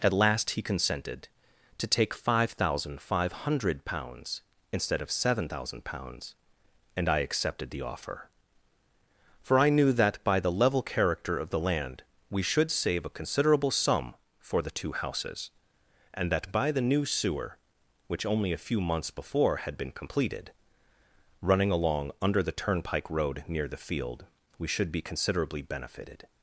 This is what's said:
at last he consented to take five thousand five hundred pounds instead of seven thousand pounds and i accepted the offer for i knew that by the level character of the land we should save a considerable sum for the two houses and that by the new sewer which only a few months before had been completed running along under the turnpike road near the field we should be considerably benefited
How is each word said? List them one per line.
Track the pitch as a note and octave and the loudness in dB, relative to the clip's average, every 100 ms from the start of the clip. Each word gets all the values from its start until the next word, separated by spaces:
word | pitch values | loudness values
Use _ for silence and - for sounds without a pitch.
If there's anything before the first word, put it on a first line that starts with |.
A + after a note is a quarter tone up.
at | G2+ | 4
last | F#2+ G#2+ G#2+ - | 6 4 4 -2
he | - | -4
consented | - F#2+ - D2 - B1 - _ _ _ _ - | -2 0 0 -2 -4 -10 -14 _ _ _ _ -10
to | A2 | -2
take | - A2 | 2 0
five | - - A#2 A#2 | 0 0 2 2
thousand | - F2+ D2 D2 C#2+ | 0 0 0 -2 -10
five | - F#2 F2+ | -2 0 0
hundred | - - D3 G#2 D2 | -2 0 2 2 0
pounds | - E2 B1 B1 - - _ _ _ | -4 -6 -6 -12 -10 -12 _ _ _
instead | G#2+ - D2+ | -4 -2 -2
of | D2 | -2
seven | - B2 A2 | 0 2 2
thousand | E2 C#2+ B1 - | -2 -4 -8 -10
pounds | - C2+ C2 A#1+ - _ _ _ _ _ _ | -10 -10 -10 -12 -16 _ _ _ _ _ _
and | - E2 | -2 2
i | D2+ | 2
accepted | C#2 - - - C#2 | 0 -2 -4 -4 -8
the | C#2 | -6
offer | B1 A#1+ - - - _ _ _ _ _ _ _ _ _ _ - | -8 -8 -10 -12 -12 _ _ _ _ _ _ _ _ _ _ -20
for | - C3 | 2 4
i | D3 | 6
knew | D3 C#3 | 6 6
that | A#2+ G#2 - | 6 4 2
by | - F#2+ | 2 2
the | F2+ | 2
level | F2+ B2+ C#3 | 4 4 2
character | - - F#2+ E2 - D#2+ | -2 2 2 2 -2 -4
of | E2 | -2
the | E2+ | 0
land | F2+ D#2+ C2 C2 _ _ _ | 2 0 -2 -10 _ _ _
we | G2 | -2
should | F#2 - D#3+ | 2 2 2
save | - G#2 F2 | 0 0 0
a | - | -4
considerable | - E2 - D3+ D3 C#3 | -10 -4 0 4 4 2
sum | - - G2+ B1 - _ _ | 0 2 0 0 -12 _ _
for | - F2 | -2 -2
the | D#2 | 0
two | - D#2+ | -6 -6
houses | C#2 C#2 - - - - _ _ _ _ _ _ | -4 -4 -6 -8 -10 -12 _ _ _ _ _ _
and | - F2 | -4 0
that | D#2+ - | 0 0
by | G#2+ C#3 | 0 0
the | C#3 | 2
new | B2 C#3+ | 2 2
sewer | C#3+ - G2+ D2 A1+ - _ _ _ _ _ | 0 -2 0 -2 -6 -12 _ _ _ _ _
which | F2 | -4
only | G#2+ G#2+ G2 | 0 0 2
a | D#2+ - | -2 -2
few | A2+ | 0
months | F2 D#2+ - | 2 0 -2
before | - - C#3+ B2 D2 | -10 -4 2 2 2
had | - C#2+ | -4 -6
been | C2+ | -8
completed | - - - A#2+ G#1 - _ _ _ _ _ _ _ _ _ | -8 -4 0 0 -4 -10 _ _ _ _ _ _ _ _ _
running | F2 F#2+ G2+ | 4 6 6
along | F2 E2 D2 C#2+ - | 4 2 0 -2 -2
under | F#2+ G2+ | 2 2
the | E2 | 0
turnpike | - - F2+ - D#2+ - | -2 0 0 0 -4 -2
road | D#2 D2 C#2 - | -2 0 -2 -4
near | D#2+ C#2+ | -4 -4
the | - | -6
field | - D#2 B1 B1+ - _ _ - | -4 -4 -4 -8 -14 _ _ -8
we | E2 | -4
should | - F#2 | -2 0
be | E2 | -2
considerably | - E2+ - F2+ D2+ D2+ | -4 -4 -2 0 -2 -4
benefited | D2 C#2 B1 - - - - _ | -6 -8 -8 -12 -14 -16 -20 _